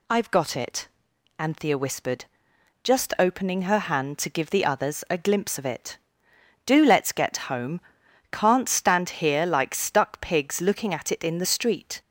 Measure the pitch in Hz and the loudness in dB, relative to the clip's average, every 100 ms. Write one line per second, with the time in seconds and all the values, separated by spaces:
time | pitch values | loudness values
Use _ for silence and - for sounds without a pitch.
0 | _ 233 233 185 151 - - - - _ | _ -2 2 0 0 -6 -6 -8 -12 _
1 | _ _ _ - 160 156 156 139 131 - | _ _ _ -6 -6 -4 -2 0 -2 -4
2 | 127 127 - _ _ _ _ _ - 262 | -4 -6 -8 _ _ _ _ _ 0 2
3 | - - 185 - 190 185 180 208 180 147 | 2 0 0 0 -4 -4 0 0 0 -2
4 | 139 147 160 165 156 196 - 135 139 151 | -2 -6 -6 -4 -2 0 0 0 -4 -6
5 | - 180 202 202 - - 135 117 - - | -6 -2 0 0 -2 -6 -6 -8 -12 -18
6 | _ _ _ _ _ _ - 285 294 185 | _ _ _ _ _ _ 4 6 8 6
7 | - - 135 - - 127 120 175 _ _ | 4 -2 -2 -4 -6 -6 -4 -8 _ _
8 | _ _ _ - 214 254 - - - 180 | _ _ _ 2 4 4 2 0 2 2
9 | 180 - 160 143 175 151 - - - 208 | 0 -2 0 2 0 0 -2 -4 0 2
10 | 190 - - 160 139 - 180 202 214 160 | 2 -4 -2 -2 -2 -2 0 0 -4 -4
11 | - - 165 170 180 - 240 185 _ - | -6 -4 -4 -4 -2 0 0 -2 _ -14
12 | _ | _